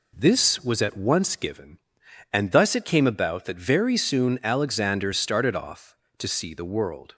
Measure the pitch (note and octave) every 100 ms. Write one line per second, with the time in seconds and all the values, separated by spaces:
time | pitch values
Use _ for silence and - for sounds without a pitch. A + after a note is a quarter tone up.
0 | _ - A3 B3+ - - B2 A2 G#2 G2+
1 | G2+ E3+ G3 - D2+ C#2 C#2+ E2 _ _
2 | - - - G#2 G2+ C#3+ G#3 B3 - D#3+
3 | C3+ G2 E2+ F2+ - F2 F2+ D3+ A#3+ A#3+
4 | - C3+ B2 B2+ G#2+ B2+ D3 A2+ G2+ G2+
5 | G2 F#2+ - G#2+ B2+ F#2 D2 F2 - _
6 | _ _ - - E2+ D#2+ F2 G#2+ G2 C#2+
7 | C#2